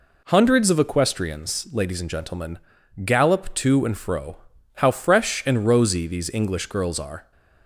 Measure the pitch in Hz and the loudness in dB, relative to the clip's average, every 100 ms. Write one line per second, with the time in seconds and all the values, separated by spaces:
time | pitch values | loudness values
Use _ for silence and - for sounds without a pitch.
0 | _ _ - 185 240 262 202 160 143 143 | _ _ 2 4 6 4 4 2 2 2
1 | 131 - 85 76 78 - - 120 92 90 | 0 0 -6 -6 -8 -8 -6 -4 -2 -4
2 | 85 80 80 90 82 85 _ _ _ - | -6 -8 -8 -10 -10 -12 _ _ _ -12
3 | 98 120 151 185 - - 131 139 113 101 | -2 2 4 2 -2 -2 2 2 0 -4
4 | - 82 69 85 - - _ - 131 - | -6 -6 -6 -16 -20 -20 _ 0 2 2
5 | - 202 - - - 120 107 120 117 90 | 4 4 2 -4 -2 0 4 4 2 0
6 | 82 87 82 113 104 90 - 101 90 82 | -4 -6 -4 -4 -2 -4 -4 -4 -4 -4
7 | 71 80 _ _ _ _ | -10 -14 _ _ _ _